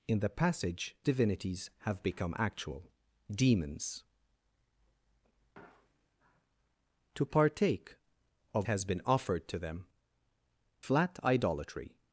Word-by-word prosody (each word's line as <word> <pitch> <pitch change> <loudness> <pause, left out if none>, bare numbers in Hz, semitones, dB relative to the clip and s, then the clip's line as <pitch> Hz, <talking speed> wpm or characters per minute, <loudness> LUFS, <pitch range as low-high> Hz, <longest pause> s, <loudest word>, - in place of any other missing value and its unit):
In 110 -2 +2
the 105 0 +1
passage 125 - -1
divinities 100 - 0
have 105 -2 -4
become 90 -3 -2
actual'' - - -4 0.4
demons"': 100 - +2 3.1
to 145 - 0
partake 155 +7 +3 0.6
of - - 0
has 100 -4 0
been 95 -2 -2
offered 130 +1 +1
to - - -4
them 85 +3 -8 0.9
flat 160 +7 +2
idolatry. 120 - 0
105 Hz, 90 wpm, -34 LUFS, 90-130 Hz, 3.1 s, partake